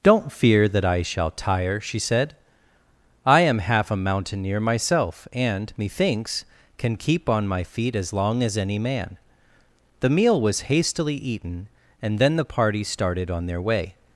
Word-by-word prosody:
"Don't 205 -7 +6
fear 105 -5 +5
that 100 -1 0
I 90 -2 +1
shall 80 -1 -2
tire," 95 +2 -2
she 110 +1 -5
said. 125 +7 +1 0.9
"I 135 +5 +9
am 150 -10 +3
half 110 +1 +1
a - - +1
mountaineer 95 +1 -3
myself, 115 +9 0
and, 110 -5 -2
methinks, 110 - -1 0.3
can 115 -2 -2
keep 155 - -1
on 105 -3 +1
my 95 -2 -2
feet 115 +6 -4
as 95 -4 -3
long 105 +5 0
as 110 -3 -1
any 100 0 -2
man." 120 -5 -4 0.8
The 130 - +2
meal 205 - +4
was 105 -2 +1
hastily 150 +1 0
eaten, 105 -9 -8 0.3
and 105 -1 -2
then 140 +6 +4
the 160 -2 0
party 105 -3 0
started 90 -2 -3
on 85 -1 -4
their 90 0 -5
way. 95 -3 -2
110 Hz, 165 wpm, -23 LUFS, 95-130 Hz, 0.9 s, I